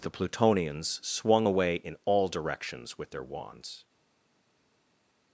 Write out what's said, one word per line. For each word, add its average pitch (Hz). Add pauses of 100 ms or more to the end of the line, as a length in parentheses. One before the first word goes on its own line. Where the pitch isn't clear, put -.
The 87
Plutonians 87
swung 110
away 90
in 80
all 101
directions 76
with 76
their 67
wands. 62 (1500)